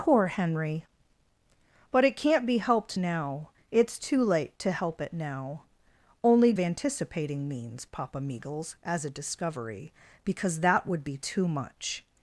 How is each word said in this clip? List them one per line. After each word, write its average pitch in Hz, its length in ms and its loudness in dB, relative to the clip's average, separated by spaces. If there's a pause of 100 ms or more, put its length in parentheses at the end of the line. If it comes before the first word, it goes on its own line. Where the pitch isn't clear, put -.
Poor 240 260 6
Henry! 160 540 -2 (1080)
But 254 120 6
it 269 140 4
can't 294 300 2
be 247 100 2
helped 220 400 0
now; 156 540 -2 (200)
it's 233 300 2
too 262 240 0
late 175 360 0
to 190 120 0
help 165 300 -4
it 147 120 -6
now. 143 500 -8 (600)
Only 240 340 8
anticipating 160 920 -2
means, 120 380 -10
Papa - 340 -10
Meagles, 139 640 -8
as 170 220 -4
a 143 80 -6
discovery; 143 840 -8 (300)
because 180 380 -2
that 180 260 4
would 165 160 -2
be 139 120 -6
too 180 300 -2
much. - 580 -6 (200)